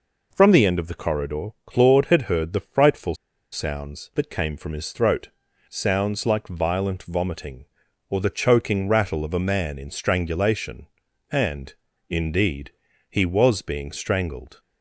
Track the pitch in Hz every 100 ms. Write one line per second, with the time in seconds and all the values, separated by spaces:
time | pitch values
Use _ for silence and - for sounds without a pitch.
0 | _ _ _ - 202 180 101 87 80 85
1 | 87 73 71 76 98 _ - - 127 135
2 | - - 117 85 80 98 _ - 147 -
3 | - 82 _ _ _ - 78 71 71 76
4 | - - 143 - 78 76 82 78 - -
5 | 113 78 - _ _ _ _ - 107 95
6 | 101 104 117 107 - 85 82 92 98 92
7 | - 85 92 82 73 64 - _ _ _
8 | _ 98 98 - - 120 - 101 95 110
9 | 98 82 78 87 92 98 80 69 71 -
10 | - 90 82 82 104 110 - 60 71 _
11 | _ _ _ 147 101 71 65 - _ _
12 | _ 85 80 87 104 69 69 _ _ _
13 | _ 104 90 92 123 107 - 73 71 -
14 | - 95 87 64 64 - _ _